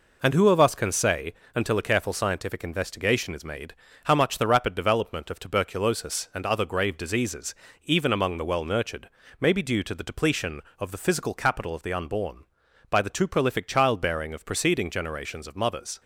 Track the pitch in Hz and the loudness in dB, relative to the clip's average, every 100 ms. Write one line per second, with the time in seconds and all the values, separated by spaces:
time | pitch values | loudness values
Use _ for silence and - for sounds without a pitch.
0 | _ _ 135 143 202 170 143 - 101 - | _ _ 0 4 6 8 6 4 -2 2
1 | 110 80 73 - - 120 113 107 - 107 | 2 0 -4 -12 -6 -4 0 0 2 2
2 | - - 104 90 98 117 87 85 90 - | 2 -2 -2 -2 -4 -6 -6 -4 -6 -2
3 | 90 123 - 78 80 71 82 - - - | 0 0 -2 -8 -10 -10 -12 -18 -20 -10
4 | - 151 131 - 110 123 113 92 95 113 | 2 4 4 2 4 4 4 0 2 2
5 | - 82 - 90 92 101 92 - 107 113 | 0 -6 -8 -10 0 0 0 0 0 0
6 | 76 - - 95 98 107 92 92 98 80 | -4 -6 -6 -6 -2 0 0 0 0 -2
7 | 82 110 120 - - - - - - 170 | -4 -2 -2 -6 -12 -12 -20 -18 0 0
8 | 143 101 95 85 80 87 80 107 - - | 2 2 2 0 -2 -2 0 -2 -2 -8
9 | - _ - - 143 190 135 113 - 90 | -16 _ -20 -2 0 0 0 -2 -2 -8
10 | 92 - 156 - 87 73 - _ 95 95 | -8 -2 0 0 -6 -8 -16 _ -8 -2
11 | - 151 113 - 131 - 87 82 90 90 | -2 0 -2 0 0 0 -6 -6 -4 -4
12 | 80 104 92 62 - _ _ _ _ 107 | -4 -4 -4 -8 -20 _ _ _ _ 2
13 | 101 - 190 160 127 117 - 135 135 107 | 2 0 0 2 2 0 0 2 4 2
14 | 87 80 78 78 - 98 160 160 98 95 | 0 -2 -4 -8 -6 -2 0 0 -2 -4
15 | 82 76 71 82 76 82 113 67 - - | -4 -6 -8 -10 -12 -2 -2 -2 -10 -12